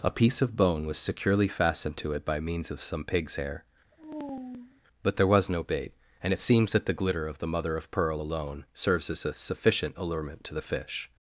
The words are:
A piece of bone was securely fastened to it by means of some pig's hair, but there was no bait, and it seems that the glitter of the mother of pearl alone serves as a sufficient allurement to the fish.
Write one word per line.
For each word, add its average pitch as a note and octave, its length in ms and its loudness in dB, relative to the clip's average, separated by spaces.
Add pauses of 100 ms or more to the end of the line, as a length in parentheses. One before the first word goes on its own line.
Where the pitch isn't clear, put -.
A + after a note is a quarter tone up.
A A2+ 60 2
piece - 320 4
of A2+ 140 0
bone E2 320 2
was D#2 100 0
securely G2 500 2
fastened E2 500 0
to D2+ 160 -4
it D2 120 -4
by D2+ 140 0
means E2 320 -4
of D2 100 -8
some D#2 220 -6
pig's E2 320 -2
hair, C#2 320 -6 (1400)
but - 140 0
there G2 100 4
was G2 220 4
no E2+ 140 0
bait, D2 300 -4 (300)
and F#2+ 80 -2
it F#2 100 0
seems A2+ 320 4
that G#2 120 4
the F#2 80 0
glitter E2+ 340 0
of D#2 120 -8
the E2 80 -4
mother D#2+ 280 -2
of D#2+ 160 -6
pearl D#2 320 0
alone D2+ 440 -4 (100)
serves F2 340 2
as - 160 -2
a D2+ 100 -2
sufficient - 600 0
allurement D#2+ 460 -4
to - 140 -8
the D#2 60 -2
fish. - 460 -6 (180)